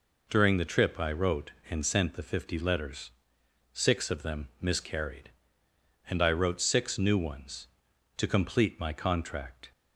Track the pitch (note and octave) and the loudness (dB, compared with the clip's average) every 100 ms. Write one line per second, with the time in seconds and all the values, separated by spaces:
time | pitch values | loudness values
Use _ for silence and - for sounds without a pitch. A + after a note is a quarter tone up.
0 | _ _ _ A2 G#2 F#2+ E2 - G#2 - | _ _ _ 4 6 4 2 2 2 2
1 | D#2 D#2 F#2+ D2+ - - - D#2+ D2+ G#2 | -4 0 0 0 -4 -20 -6 -4 0 0
2 | E2+ - E2 F#2 - E2 F2 E2+ D2 C#2+ | 0 -4 -6 -6 -4 -2 0 -2 -4 -12
3 | - _ _ _ _ _ _ - - B2 | -16 _ _ _ _ _ _ 0 2 2
4 | - D#2+ D#2+ D2+ C#2+ _ F2+ E2 - D#2+ | -2 -4 -4 -6 -8 _ -2 -2 -2 -6
5 | D2+ C#2 - _ _ _ _ _ _ _ | -6 -8 -20 _ _ _ _ _ _ _
6 | - G2 E2+ E2 F2+ F2+ - B2 B2 - | -4 2 2 4 0 0 0 0 0 0
7 | G2 G#2 E2 C#2+ C2 - - _ _ _ | 2 2 0 -8 -14 -16 -16 _ _ _
8 | _ - G#2 G2+ F2 - G2+ - D#2+ D2 | _ -6 2 2 2 2 2 0 -6 -2
9 | F#2+ E2+ D#2 D2 C2 - - _ _ | 0 0 -2 -8 -10 -16 -20 _ _